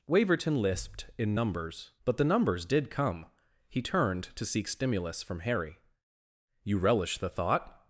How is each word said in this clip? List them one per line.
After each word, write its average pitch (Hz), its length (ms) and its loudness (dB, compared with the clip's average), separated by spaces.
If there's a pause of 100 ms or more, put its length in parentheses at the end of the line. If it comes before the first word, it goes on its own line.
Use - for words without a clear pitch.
Waverton 165 540 2
lisped - 560 -2
in 107 180 0
numbers, 87 580 -4 (140)
but 120 120 2
the 147 60 4
numbers 143 420 2
did 127 240 0
come. 87 360 -4 (420)
He - 140 -4
turned 101 440 0 (120)
to 113 100 -6
seek 107 220 -2
stimulus 95 540 -2
from 87 180 -8
Harry. 87 380 -4 (840)
"You 101 160 0
relish 95 400 2
the 92 120 -4
thought?" 98 600 -2